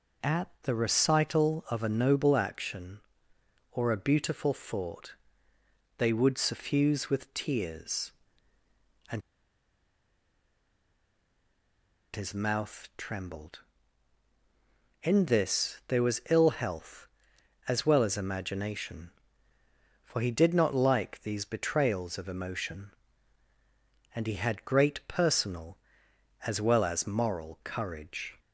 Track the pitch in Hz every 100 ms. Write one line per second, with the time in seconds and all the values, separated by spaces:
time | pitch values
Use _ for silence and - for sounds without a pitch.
0 | _ _ 135 165 180 _ - 113 113 -
1 | - 156 156 156 156 160 - 117 110 110
2 | 127 143 143 135 101 - - 98 90 101
3 | _ _ _ _ _ _ _ - 120 107
4 | - 147 - 151 147 127 - 104 87 87
5 | - - _ _ _ _ _ _ _ -
6 | 117 113 135 127 - - - 143 143 143
7 | - 135 - - - 127 85 80 - -
8 | - _ _ _ _ _ _ _ _ _
9 | _ 107 - _ _ _ _ _ _ _
10 | _ _ _ _ _ _ _ _ _ _
11 | _ _ _ _ _ _ _ _ _ _
12 | _ - 95 101 107 107 104 - - -
13 | - 104 92 80 78 - _ _ _ _
14 | _ _ _ _ _ _ _ _ _ _
15 | 160 202 160 113 95 - - - - 123
16 | 120 117 - 165 160 - 110 82 - -
17 | - _ _ _ _ _ - 123 151 147
18 | 110 104 95 95 92 98 104 104 - 82
19 | 85 _ _ _ _ _ _ _ _ _
20 | _ 120 120 117 170 175 160 131 131 123
21 | - - 107 104 - 110 - 151 135 95
22 | 90 - 92 92 92 92 - 98 101 _
23 | _ _ _ _ _ _ _ _ _ _
24 | _ 117 110 98 117 110 - 131 147 -
25 | - - 170 - 104 85 82 - _ _
26 | _ _ _ _ - 104 107 117 90 85
27 | - 104 117 90 80 80 - - 101 78
28 | 76 - - - _